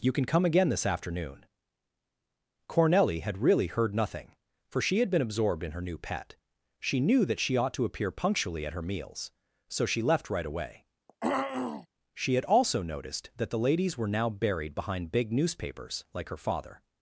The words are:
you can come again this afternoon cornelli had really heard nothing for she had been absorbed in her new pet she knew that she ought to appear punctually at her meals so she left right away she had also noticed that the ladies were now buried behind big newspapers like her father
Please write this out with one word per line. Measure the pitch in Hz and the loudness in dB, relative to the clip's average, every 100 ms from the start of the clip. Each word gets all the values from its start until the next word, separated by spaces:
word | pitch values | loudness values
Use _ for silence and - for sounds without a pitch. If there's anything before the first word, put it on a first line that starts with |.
you | 127 | 2
can | 127 | 2
come | 127 170 | 2 2
again | 180 165 180 | 4 4 4
this | 98 - | 2 0
afternoon | 87 90 87 76 69 - _ _ _ _ _ _ _ _ _ _ _ - | 0 -2 -4 -6 -8 -20 _ _ _ _ _ _ _ _ _ _ _ -2
cornelli | - 160 180 135 82 | 2 6 6 4 2
had | 90 95 | -4 2
really | 135 180 90 | 4 4 2
heard | - 113 | 0 0
nothing | 104 107 82 - _ _ _ _ | 0 -2 -4 -12 _ _ _ _
for | 135 | -2
she | - 196 | 0 2
had | 233 | 4
been | 175 | 2
absorbed | 117 104 107 82 | 2 2 0 0
in | 82 | -4
her | 80 | -4
new | 90 80 | -6 -6
pet | - 78 - - _ _ _ _ | -6 -8 -8 -20 _ _ _ _
she | - 131 | -2 2
knew | 147 262 147 | 4 4 4
that | 104 | 0
she | - 127 | 2 2
ought | 127 | 0
to | - 110 | 0 -2
appear | - 101 | 0 -4
punctually | - 190 208 98 82 | 0 0 0 -2 -2
at | 76 | -4
her | 85 | -4
meals | 85 98 - - - _ _ _ _ | -2 -4 -6 -10 -12 _ _ _ _
so | - 120 | -2 0
she | 113 | 0
left | 113 160 - | 2 2 0
right | 95 78 | -4 -2
away | 80 67 - _ _ _ _ 233 277 269 262 254 220 175 _ _ | -4 -6 -10 _ _ _ _ -2 -2 -2 -6 -6 -8 -16 _ _
she | - - | -6 0
had | 127 | 0
also | - 220 254 110 | 4 4 4 -2
noticed | 85 73 64 - - - | -2 -6 -6 -10 -12 -6
that | 113 | -4
the | 113 | 0
ladies | 120 165 185 123 | 2 2 0 -2
were | 107 | -2
now | 107 117 | 0 0
buried | 101 110 87 78 | 0 0 0 -4
behind | 76 101 92 85 | -6 -4 -4 -2
big | 117 113 | -2 0
newspapers | 120 165 - 73 - 60 - - | 0 0 -2 -8 -8 -10 -10 -8
like | 90 85 | -8 -6
her | 82 | -6
father | - 85 57 50 _ _ | -2 -4 -6 -18 _ _